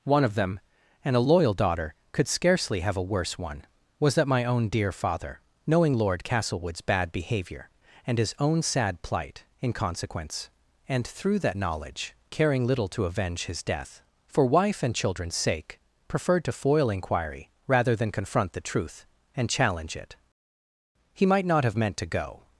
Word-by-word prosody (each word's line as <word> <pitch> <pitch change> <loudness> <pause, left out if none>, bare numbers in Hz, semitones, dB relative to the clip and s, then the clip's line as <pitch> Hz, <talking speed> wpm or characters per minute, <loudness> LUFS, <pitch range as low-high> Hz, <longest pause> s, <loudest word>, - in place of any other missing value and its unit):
One 145 0 +5
of 120 -6 +2
them 100 -2 -1 0.5
and 130 - +2
a 120 +1 +4
loyal 165 - +7
daughter 85 -4 0 0.2
could - - +1
scarcely 175 - +3
have 100 +3 -2
a 95 - -1
worse 90 -2 -2
one 75 -6 -9 0.3
was 145 -4 +4
that 155 -4 +4
my 125 -2 +3
own 120 -3 +1
dear 100 -5 0
father, - - -4 0.3
knowing 160 -2 +5
Lord 100 -8 +1
Castlewood's 100 -8 -2
bad 90 -4 +1
behavior, 95 +2 -5 0.4
and 120 -2 0
his 110 - 0
own 155 +3 +2
sad 100 - 0
plight - - -6 0.2
in - - -1
consequence, - - -5 0.4
and 125 -3 -1
through 200 +1 -1
that 100 - -1
knowledge 80 -6 -5 0.2
caring 140 -6 +2
little 120 -8 +1
to - - -2
avenge 85 -1 -3
his 85 -4 -6
death, - - -5 0.3
for 145 - +4
wife 180 +5 +3
and 120 -4 +1
children's 90 -2 -2
sake 75 - -1 0.3
preferred 180 -2 +2
to - - -2
foil 140 -2 +3
inquiry 95 -3 -4 0.2
rather 125 -2 +4
than 110 -2 -2
confront 95 -3 -1
the - - -7
truth - - -5 0.3
and - - -2
challenge 80 -1 +1
it. - - -14 1.0
He 195 - +3
might 195 0 +4
not 160 -5 +4
have 115 -2 0
meant 105 -4 +1
to - - -3
go - - -6
115 Hz, 175 wpm, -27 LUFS, 90-145 Hz, 1.0 s, loyal